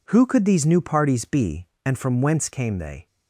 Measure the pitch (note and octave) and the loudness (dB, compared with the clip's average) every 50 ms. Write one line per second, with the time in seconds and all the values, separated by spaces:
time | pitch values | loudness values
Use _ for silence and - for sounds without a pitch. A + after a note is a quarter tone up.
0 | _ - - A3+ C4 B3 - B3+ G3 G#3 G3 E3+ C3+ D#3 E3+ F3 - - - D3+ | _ 2 4 4 4 4 2 2 2 4 2 2 4 2 2 2 0 0 -2 0
1 | D3+ C#3+ C3 A#2 - _ - C#3+ A2+ F2 D2+ E2 F2+ _ _ _ _ C3+ C3 - | 2 2 0 -2 -2 _ -2 -2 -2 -2 -4 -8 -14 _ _ _ _ -4 -4 -4
2 | - C3 B2 B2 C3 D3 D#3+ D3+ - - - - B2 A2+ G#2 F2+ E2 D2 C#2+ C#2 | -4 -2 -2 0 0 0 0 0 -4 -6 -8 -6 -6 -4 -4 -6 -8 -10 -12 -14
3 | - _ _ _ _ | -18 _ _ _ _